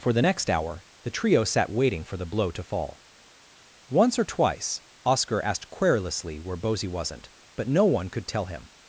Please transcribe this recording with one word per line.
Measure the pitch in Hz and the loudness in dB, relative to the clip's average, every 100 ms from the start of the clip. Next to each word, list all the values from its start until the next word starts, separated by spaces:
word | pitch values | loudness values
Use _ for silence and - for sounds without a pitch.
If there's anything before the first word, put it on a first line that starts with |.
For | 127 | 2
the | 117 | 4
next | 151 190 - | 2 2 0
hour | 82 80 82 - - | 0 -2 -8 -14 -12
the | 120 | -8
trio | - 226 147 | -2 4 4
sat | 107 123 98 | 4 0 0
waiting | 107 131 87 | 2 2 0
for | - 90 | -6 -8
the | 85 | -4
blow | 104 95 | 0 0
to | - | -2
fall. | 87 98 76 - - - - - - - - - - | -6 -6 -6 -10 -20 -20 -20 -20 -20 -20 -20 -20 0
Once | 139 247 240 | 4 4 4
or | |
twice | 202 - 127 76 - - - - | -2 2 2 2 -6 -8 -12 -4
Oscar | 123 135 - 104 | 0 2 2 0
asked | 107 95 - | 0 -4 -8
querulously | - 190 120 90 - 85 76 | 0 2 2 0 -6 -8 -8
where | 87 90 | -8 -4
Bosie | 113 107 95 | -2 -2 -2
wasn't, | 87 82 65 - - - - | -4 -6 -8 -16 -20 -14 -6
but | 110 | 0
no | 151 | 4
one | 208 110 92 | 4 2 -2
could | 120 - | -6 -6
tell | 110 92 | -6 -6
him. | 82 - - | -10 -14 -20